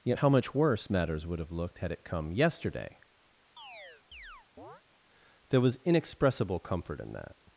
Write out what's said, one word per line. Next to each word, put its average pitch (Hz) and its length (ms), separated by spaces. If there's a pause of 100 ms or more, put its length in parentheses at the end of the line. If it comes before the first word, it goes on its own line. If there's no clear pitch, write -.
Yet 123 160
how 143 140
much 135 240
worse 135 360
matters 80 360
would 85 140
have 80 120
looked 85 280
had 87 140
it - 120
come 80 280
yesterday! 92 680 (2500)
There 131 120
was 123 240
inexpressible 131 760
comfort 80 420
in 53 120
that. 50 240 (200)